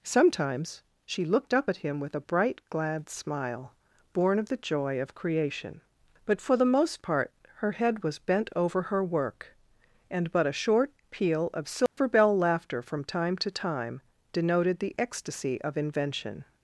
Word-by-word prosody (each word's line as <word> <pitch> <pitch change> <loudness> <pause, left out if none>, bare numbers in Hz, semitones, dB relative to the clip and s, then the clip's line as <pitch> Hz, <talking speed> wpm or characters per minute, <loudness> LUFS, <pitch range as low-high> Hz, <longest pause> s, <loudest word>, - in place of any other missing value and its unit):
Sometimes 155 - +3 0.2
she 180 - -2
looked 240 - +1
up 255 -3 +4
at 190 - -2
him 145 -1 -3
with 145 +2 -6
a 145 - -3
bright, 175 - +1
glad 155 -1 -3
smile, 130 -2 -6 0.4
born 190 +3 +4
of 220 - -2
the 265 - -2
joy 140 - -2
of 135 - -7
creation; 160 -4 -3 0.4
but 210 -3 +2
for 255 - +4
the 255 - +5
most 275 +6 +3
part - - 0 0.2
her 210 -2 -1
head 235 0 +1
was 155 -2 -2
bent 195 +4 +1
over 175 +1 +1
her 195 -1 0
work, 155 - -3 0.5
and 175 -2 -2
but 165 -5 +4
a 140 - -1
short 235 - +3 0.2
peal 170 -4 0
of 160 -2 -6
silver 265 +2 +1
bell 215 -3 +7
laughter 170 -8 +1
from 145 +3 -6
time 175 +4 -1
to 200 +1 -1
time 135 -10 -4 0.3
denoted 175 +1 +2
the 200 - -4
ecstasy 140 - -3
of 150 - -4
invention. 150 -2 -3
175 Hz, 170 wpm, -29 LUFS, 150-210 Hz, 0.5 s, bell